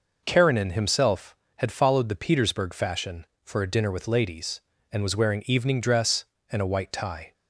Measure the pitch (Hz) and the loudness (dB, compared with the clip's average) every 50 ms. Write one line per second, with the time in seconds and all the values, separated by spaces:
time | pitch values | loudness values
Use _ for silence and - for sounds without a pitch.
0 | _ _ _ _ _ - - 175 180 165 127 110 98 95 87 110 104 95 - - | _ _ _ _ _ 2 4 6 6 6 4 2 0 -2 -2 -2 0 0 2 2
1 | 135 113 98 - - - _ _ _ _ _ - - 117 - - 143 135 135 135 | 4 2 2 0 -4 -20 _ _ _ _ _ -4 -4 -4 0 2 2 4 4 2
2 | 120 110 104 - - - 170 139 117 92 - - 95 90 - - 110 95 85 - | 0 -2 -4 -6 0 0 2 2 2 0 0 -4 -6 -6 -4 -4 -4 -4 -4 -6
3 | - 95 87 85 82 _ _ _ _ - - 110 98 92 - 113 107 101 92 90 | -6 -8 -10 -12 -16 _ _ _ _ -6 -4 -4 -2 0 0 0 0 0 -2 -4
4 | - 113 113 123 117 95 82 80 - - - - _ _ _ _ _ _ - 104 | -4 0 0 0 0 -2 -4 -10 -10 -10 -10 -12 _ _ _ _ _ _ -4 -2
5 | 101 98 92 104 113 107 104 104 104 - 127 127 117 135 135 127 107 123 120 117 | -2 -2 0 0 2 0 0 -2 -2 0 0 0 0 0 -2 0 2 2 2 2
6 | 110 - - - - _ _ _ _ _ - 104 98 95 95 95 92 _ - - | 2 0 -2 -2 -4 _ _ _ _ _ -4 -2 0 0 0 -2 -2 _ -8 -6
7 | - 95 85 82 82 - _ _ _ | -6 -6 -8 -10 -14 -18 _ _ _